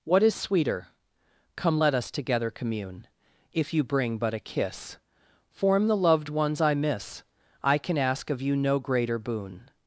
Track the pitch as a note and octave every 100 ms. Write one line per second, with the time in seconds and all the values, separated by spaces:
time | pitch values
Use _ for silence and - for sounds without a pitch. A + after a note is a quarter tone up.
0 | - F#3 A3 - - F#3+ C#3 F#2+ - _
1 | _ _ _ _ _ - F3 D#3 D3+ C3
2 | - - B2 A#2+ A#2 - A#2+ A2 G2 F2+
3 | - _ _ _ _ D#3+ D3+ D#3+ B2+ C#3
4 | A#2+ A2+ A2+ G#2+ - - F#2+ - - -
5 | _ _ _ _ _ - G3 G3 G#3+ G#3
6 | F3 D#3 D3+ D3+ D3+ D3+ D#3 C#3+ D3+ G#2+
7 | - - _ _ _ _ C#3 D3 - D#3+
8 | C3 C3 - B2+ C3+ C#3 C#3 C#3 C3 B2+
9 | A#2+ A#2 A2 A2 G2 G2 A#2+ _